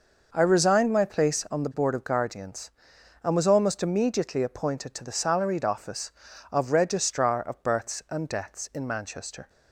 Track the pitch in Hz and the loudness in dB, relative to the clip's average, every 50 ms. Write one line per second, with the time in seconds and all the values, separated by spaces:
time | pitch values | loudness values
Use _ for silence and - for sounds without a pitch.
0 | _ _ _ _ _ _ - 165 165 180 190 175 160 185 196 214 233 233 220 214 | _ _ _ _ _ _ 2 2 6 6 6 6 6 6 6 6 4 4 2 2
1 | 196 196 - - 156 151 151 - - - 156 147 143 139 135 143 143 135 131 123 | 2 2 2 2 2 2 2 -2 -6 -4 -4 -4 -4 -4 -2 0 0 0 0 -2
2 | - - 127 123 120 113 - 101 95 95 - - - - _ _ _ _ - - | -2 0 0 0 0 -2 -4 -10 -12 -12 -14 -16 -16 -18 _ _ _ _ -20 -20
3 | - - _ _ - 175 165 170 160 196 196 208 208 202 - - 180 175 180 202 | -20 -20 _ _ -2 0 0 2 4 6 6 6 4 2 0 -2 -2 -2 0 0
4 | 226 247 220 208 165 - - 139 127 123 _ - - 147 139 131 - 127 _ - | 0 0 0 -2 -4 -2 -2 -2 -2 -2 _ -4 -4 -4 -4 -4 -8 -12 _ -12
5 | 127 123 - - - 165 165 180 196 196 190 165 117 107 104 - - - 101 - | -12 -8 -6 -4 0 0 0 2 0 -2 -2 -2 0 -2 -2 -4 -6 -12 -10 -10
6 | - - _ _ - - - - - - - 143 135 123 147 165 180 180 208 180 | -10 -12 _ _ -20 -20 -20 -20 -16 -2 -2 -2 0 2 2 2 4 2 0 -2
7 | - - - - 131 120 120 120 - - 123 _ _ 123 117 113 - - - - | -2 -2 0 2 2 2 2 0 -4 -8 -10 _ _ 0 0 0 -2 -6 -12 -12
8 | _ _ 156 156 160 143 - 101 95 - _ - - - - 147 135 123 117 110 | _ _ -6 -6 -4 -4 -4 -6 -6 -8 _ -14 -14 -10 -8 -8 -6 -4 -6 -6
9 | 104 - - 92 - - - - - _ _ _ _ _ | -6 -10 -12 -12 -12 -12 -14 -14 -18 _ _ _ _ _